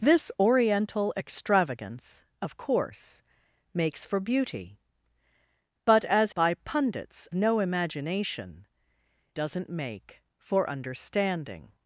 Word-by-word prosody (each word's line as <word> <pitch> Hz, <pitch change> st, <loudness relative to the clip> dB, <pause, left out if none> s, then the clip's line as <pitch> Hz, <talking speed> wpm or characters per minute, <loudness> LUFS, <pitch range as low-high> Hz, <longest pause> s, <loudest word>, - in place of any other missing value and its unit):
This 320 Hz, +4 st, +6 dB
Oriental 210 Hz, -2 st, +4 dB
extravagance, 130 Hz, -, -1 dB, 0.2 s
of -, -, -7 dB
course, -, -, -3 dB, 0.5 s
makes 160 Hz, -3 st, -1 dB
for 200 Hz, -, -1 dB
beauty, 195 Hz, -, -2 dB, 1.1 s
but 220 Hz, -1 st, +7 dB
as 215 Hz, +1 st, +3 dB
by 170 Hz, -1 st, +4 dB
pundits 265 Hz, -, -3 dB
no 220 Hz, +4 st, +3 dB
imagination 170 Hz, -, -3 dB, 0.6 s
doesn't 155 Hz, +5 st, -5 dB
make 125 Hz, -, -8 dB
for 195 Hz, -1 st, 0 dB
understanding. 140 Hz, -, -3 dB
180 Hz, 90 wpm, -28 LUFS, 140-210 Hz, 1.1 s, but